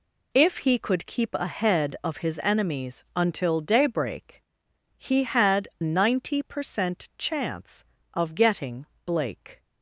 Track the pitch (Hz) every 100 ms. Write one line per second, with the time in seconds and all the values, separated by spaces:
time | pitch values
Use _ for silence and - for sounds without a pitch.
0 | _ _ _ 262 339 - 269 247 - 180
1 | - - 233 - 165 - 220 175 147 -
2 | 165 - 165 160 - 214 190 143 127 -
3 | _ - 175 - 175 160 156 226 285 185
4 | 123 76 - - _ _ _ _ _ _
5 | - 269 262 254 202 196 196 _ 160 165
6 | 214 254 - 285 - - 285 - 180 180
7 | - - - 302 202 90 - - _ _
8 | _ - 165 160 226 202 131 120 147 _
9 | - 170 127 - - - _ _